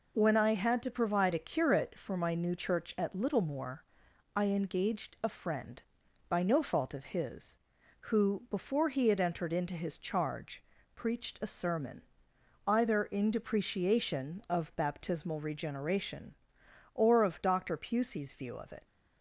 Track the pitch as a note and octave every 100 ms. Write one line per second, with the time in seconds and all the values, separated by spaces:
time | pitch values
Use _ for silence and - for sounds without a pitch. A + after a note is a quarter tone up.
0 | _ - G#3+ G#3+ G#3+ G#3+ A3+ A#3+ B3 A#3+
1 | A3+ G#3 F#3 E3+ - - E4 F3+ - -
2 | - F#3 E3+ E3+ F3 F3 - E3+ - -
3 | F3+ F#3 C4 C4+ D#3+ C#3 B2+ C3+ _ _
4 | _ _ _ G3+ G3+ G3+ G3 F#3 G3+ G#3+
5 | - - A3 - F3+ C#3+ - A#2 _ _
6 | _ _ _ F3 F3+ C#4+ - D#3+ C3 C3+
7 | - F3+ C3+ - - - _ _ _ _
8 | - G#3+ G3+ G3+ - G3+ - C#4 D#4+ C4+
9 | A#3 G3 F3+ E3 E3 E3+ F3+ F3 E3 -
10 | - F#3+ D3 B2 - - _ _ _ -
11 | A3+ A#3 - - G#3 - F3 E3 C#3+ -
12 | _ _ _ _ _ _ - G#3+ A#3 G#3+
13 | - G3+ G#3 G#3+ - G#3+ - G3 F3+ A3+
14 | - C#3 C3+ F3+ - F3 D#3 - D3+ -
15 | - E3+ E3+ D#3 D3+ D3+ D#3 C#3 D3+ G3
16 | - C3+ - - _ _ - - - -
17 | A3 A#3 G3+ - F#3+ F#3 - D#3+ - A#3
18 | B3 D#3 C#3 - B2+ A2+ - - _ _
19 | _ _